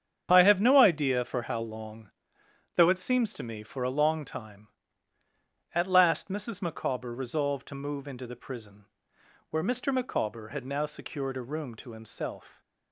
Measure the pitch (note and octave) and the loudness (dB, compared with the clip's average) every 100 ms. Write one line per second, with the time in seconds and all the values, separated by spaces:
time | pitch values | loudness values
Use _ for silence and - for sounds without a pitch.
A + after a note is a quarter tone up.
0 | _ _ - F#3 F#3 F#3+ A3+ C#4 A3 D3 | _ _ 4 8 8 6 6 8 6 4
1 | C#3 B2+ A#2+ B2+ A#2 A#2 A#2 A2 A2 A2 | 2 2 0 -4 -2 -4 -4 -6 -8 -10
2 | A2 _ _ _ _ _ _ - E3+ F#3 | -16 _ _ _ _ _ _ 2 4 2
3 | - B3+ A#3 - A#2+ A2 G#2+ C3+ B2+ C#3 | 0 0 0 -4 -6 -8 -8 -4 -2 2
4 | D3+ D#3+ D3 B2+ G#2+ G2+ G#2+ _ _ _ | 0 0 -6 -10 -10 -16 -20 _ _ _
5 | _ _ _ _ _ _ _ E3+ F#3 F3+ | _ _ _ _ _ _ _ -2 4 6
6 | F3 D#3+ - G3 A#3+ G3 F3 - D3+ B2+ | 6 2 -2 -4 -4 -4 -4 -2 -4 -2
7 | A#2+ A#2+ B2+ D#3 C#3+ C#3 - C#3 C#3+ C#3+ | -4 -6 -2 0 0 -2 -6 -8 -6 -6
8 | C3+ B2+ B2 A#2+ - B2 G#2+ G2+ G2+ _ | -8 -8 -8 -10 -8 -8 -8 -18 -20 _
9 | _ _ _ _ _ D#3+ F#3 B3 - C4 | _ _ _ _ _ -2 0 0 0 -2
10 | B3+ C#3+ G#2+ A2 G#2+ C3 B2+ C#3 D3+ - | 0 -2 -2 -4 -8 -8 -6 -4 -4 -6
11 | B2+ D3 C3+ C3 A#2+ D3+ C#3+ A2+ B2 A2 | -8 -4 -4 -4 -6 -6 -6 -10 -12 -10
12 | A2 - C#3+ G2 - - _ _ _ | -8 -6 -6 -6 -16 -20 _ _ _